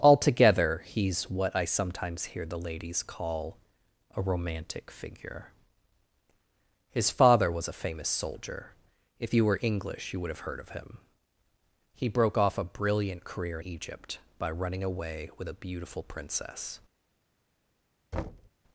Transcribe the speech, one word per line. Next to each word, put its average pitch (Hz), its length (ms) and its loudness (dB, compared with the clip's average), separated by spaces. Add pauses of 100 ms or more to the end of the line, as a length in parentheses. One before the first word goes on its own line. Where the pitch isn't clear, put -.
Altogether 107 800 8
he's 95 460 -2
what 92 260 -2
I 92 80 2
sometimes 90 720 -4
hear 87 120 -6
the 85 120 -6
ladies 85 460 -6
call 82 560 -6 (560)
'a 123 60 -2
romantic 85 680 -4
figure.' - 640 -12 (1400)
His - 220 0
father 117 400 6
was 85 160 -4
a - 160 -10
famous 80 260 -4
soldier. - 640 -8 (460)
If 117 120 -4
you 117 140 6
were 101 160 4
English - 500 -2
you 92 80 -4
would 87 120 -2
have - 180 -8
heard 71 120 -8
of - 80 -16
him. - 300 -12 (1000)
He 127 100 -2
broke 113 300 2
off 101 200 4
a 98 60 -2
brilliant 104 600 -2
career 85 380 -6
Egypt - 540 -10 (220)
by 85 100 -2
running 90 340 -4
away 82 540 -4
with - 100 -8
a 80 60 -8
beautiful 90 480 -8
princess. - 800 -10 (2000)